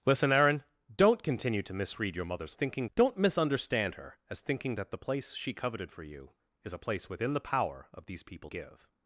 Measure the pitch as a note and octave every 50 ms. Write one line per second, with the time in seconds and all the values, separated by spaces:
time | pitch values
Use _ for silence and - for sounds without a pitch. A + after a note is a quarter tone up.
0 | _ C3+ C#3 - D#3+ C#3 C3+ C#3 D3 D3 D3 C#3+ - _ _ _ _ - A2 -
1 | F#3+ G#3+ A#3+ - - D#3+ C3 G#2 - B2 A2 G2+ F#2+ - F#2+ F#2+ G2 - - -
2 | A2 G2 D#2+ F2 F2 F2 F2 F2 D#2+ - - - C#3+ C3 - C3+ B2+ A2 _ -
3 | A#3+ C4 - - G3 G3 - F3 D#3+ D3 C#3 B2 - - B2+ A2+ G#2 F#2 D#2+ -
4 | C#2+ C2+ - _ _ _ G2+ - _ - C#3 A#2 - C3+ A#2 G2 G2 _ - -
5 | - - C3+ C#3 B2 - - - - C3+ A#2+ - - B2 A2+ G#2+ F#2 E2 - -
6 | D#2+ D2 D2 C#2 C2+ - _ _ _ _ _ _ _ G#2+ F2+ E2+ - - G#2+ F#2
7 | - - F#2+ - A2+ C3 D3 C#3+ - - - C3 A2+ D#2+ C2+ C2+ - _ - -
8 | F#2 - F2+ E2+ - - - D#2+ - D#2 - F2 D2+ D2+ D2+ _ - _ _ _
9 | _